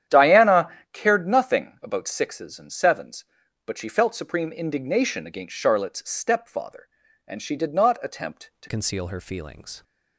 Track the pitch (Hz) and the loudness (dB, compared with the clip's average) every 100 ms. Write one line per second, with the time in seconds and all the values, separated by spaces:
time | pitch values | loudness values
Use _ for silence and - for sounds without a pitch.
0 | _ 143 143 202 220 180 165 - _ - | _ 6 8 8 8 4 2 -12 _ -2
1 | 214 208 175 247 - 104 - _ 117 101 | 2 2 4 2 2 -2 -2 _ -6 -6
2 | - - 147 - 82 - 76 - 180 - | -6 -6 -6 -6 -16 -16 -16 0 2 2
3 | 64 - _ _ _ _ - - 110 - | -6 -18 _ _ _ _ -12 -10 -4 0
4 | 233 - 156 170 160 160 165 143 131 208 | 0 0 -6 -4 -6 -6 -6 -4 -2 -2
5 | 262 - 80 92 92 - - 107 98 - | -2 -6 -10 -12 -12 -2 2 2 -2 -8
6 | - - - 233 - - 52 - _ _ | -10 -6 -2 -2 -4 -10 -10 -16 _ _
7 | _ _ _ 104 - 147 160 160 226 240 | _ _ _ -14 -8 -6 -4 0 0 0
8 | - - 78 - - _ - 110 - 98 | -10 -10 -12 -12 -20 _ -8 -6 -4 -6
9 | 90 92 - 92 76 - - - _ _ | -6 -10 -10 -10 -10 -16 -18 -20 _ _
10 | _ | _